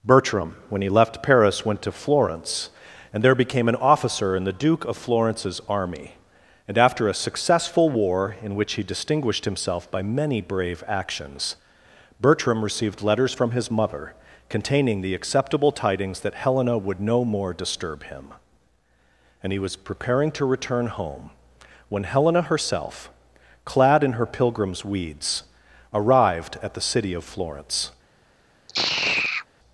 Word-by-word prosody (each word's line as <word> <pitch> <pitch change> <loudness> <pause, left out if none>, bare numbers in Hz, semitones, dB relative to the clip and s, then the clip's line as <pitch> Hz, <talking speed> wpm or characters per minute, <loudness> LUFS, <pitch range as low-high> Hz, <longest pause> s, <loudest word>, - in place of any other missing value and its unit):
Bertram, 105 -10 +4
when 100 -2 -3
he 100 - -1
left 115 +3 +4
Paris, 125 -8 +5
went 105 -2 -3
to - - -3
Florence, 85 - 0 0.4
and 105 - -3
there 130 +1 +8
became 125 -2 +1
an 115 - +3
officer 125 -8 +3
in 95 0 -2
the 95 - -2
Duke 155 - +1
of - - -5
Florence's 115 -6 -1
army, 95 -4 -4 0.5
and - - -8
after - - +5
a - - +1
successful 170 -1 +2
war, 100 - 0
in 105 -2 -7
which 105 0 -1
he 105 - -4
distinguished 125 +3 -2
himself 90 -3 -4
by 95 - -3
many 125 +4 -1
brave 90 -4 -5
actions, 70 -1 -4 0.6
Bertram 115 -2 +4
received 105 -1 -3
letters 125 +5 +2
from 125 -2 -1
his 120 -3 -2
mother 110 -10 -3 0.3
containing 115 - 0
the 95 0 -3
acceptable 140 +7 +1
tidings 95 -2 -2
that - - -5
Helena 130 -3 +1
would 100 -2 -5
no 120 +4 +1
more 100 -5 -3
disturb - - -5
him; - - -16 1.1
and 95 - -5
he 100 - -2
was 95 -1 -5
preparing 130 +9 -1
to 140 - -2
return 125 -2 -1
home, 75 - -9 0.6
when 100 -1 -3
Helena 160 - +3
herself, 160 -2 -3 0.5
clad 135 - +5
in 135 -2 +2
her 115 0 -2
pilgrim's 110 -9 -1
weeds, 85 -10 -3 0.5
arrived 105 -6 +3
at - - -8
the - - -10
city 100 -7 0
of 85 - -7
Florence. 75 -7 -5
110 Hz, 145 wpm, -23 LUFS, 95-130 Hz, 1.1 s, there